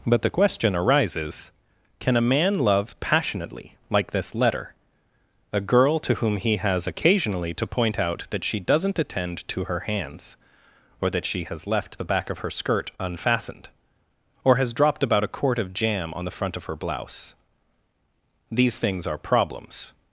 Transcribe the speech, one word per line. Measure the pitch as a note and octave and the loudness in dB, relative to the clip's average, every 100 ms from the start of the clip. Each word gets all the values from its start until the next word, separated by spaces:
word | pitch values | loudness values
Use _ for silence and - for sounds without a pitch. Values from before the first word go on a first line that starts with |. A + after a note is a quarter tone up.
But | - A#2 | 4 4
the | A2 | 4
question | - G3 - G#2+ | 4 2 4 2
arises, | F2+ F#2+ C#3+ G2+ E2 D2+ - - _ _ _ _ _ | 2 4 4 4 -2 -4 -6 -10 _ _ _ _ _
can | - B2 | 0 2
a | |
man | A#2 C3+ F3+ G3+ | 2 2 2 2
love | A2+ G2 G#2 - | 4 2 0 -8
passionately, | - D#3+ - F#2+ - A#1+ - _ _ | 0 0 0 -6 -8 -10 -16 _ _
like | G#2 G2 | 0 2
this | G2+ - | -4 -2
letter, | A2 B2 - - _ _ _ _ _ _ _ _ | 2 2 2 -10 _ _ _ _ _ _ _ _
a | G#2 | -4
girl | G2 B2 C3+ D#3+ | 4 4 6 2
to | - | 0
whom | A#2 A2+ G#2 | 0 0 0
he | A#2 G#2 | 0 2
has | G#2 F#2 F2 | 2 0 -2
occasionally | - E3+ G3+ A2+ F#2 E2+ | 2 2 4 2 -2 -2
to | E2+ A2 | -4 -4
point | - A2+ G#2+ | 0 0 0
out | F2 - - | -2 -4 -4
that | G2 | -6
she | - G#2 | -4 -4
doesn't | F2+ D3+ F#3+ F#3 | 0 2 2 -2
attend | D3+ - F2 F2 - | -4 -4 -4 -6 -6
to | - | -6
her | - G2+ | -4 -4
hands, | - G#2 C#2+ D2+ - - _ _ _ _ _ _ | -2 -4 -4 -8 -12 -12 _ _ _ _ _ _
or | F#2+ | -2
that | F2+ | 0
she | - F#2+ | -2 -4
has | E2+ E2 - | -4 -8 -2
left | G#2+ - - | -2 -2 -12
the | |
back | E2+ F#2+ - | -2 -2 -2
of | - | -6
her | F2+ | -4
skirt | - - A2 - - | -4 0 0 -2 -8
unfastened, | F#2 F2 - A2+ - - - _ _ _ _ _ _ _ | -6 -2 0 0 -2 -6 -20 _ _ _ _ _ _ _
or | C3+ | 4
has | B2 B2 | 4 2
dropped | A#2 D3+ - | 2 2 2
about | B2 G#2+ | 2 2
a | G2+ | 2
quart | - C#3 A#2+ | -2 0 0
of | F#2 | -4
jam | F#2 A2 G#2 E2 | -2 0 0 -4
on | E2 | -4
the | F2+ | -6
front | - F#2+ | -4 -4
of | F2+ | -4
her | - | -8
blouse? | D#2+ F2 C2+ A1 - - - _ _ _ _ _ _ _ _ _ _ _ | -6 -4 -4 -6 -10 -12 -16 _ _ _ _ _ _ _ _ _ _ _
These | A2+ B2+ - | 2 2 4
things | G#2+ F#2 | 0 0
are | E2+ D2+ | -4 -6
problems. | - B2 F2+ B1+ - - - _ _ | 2 2 2 -4 -12 -12 -14 _ _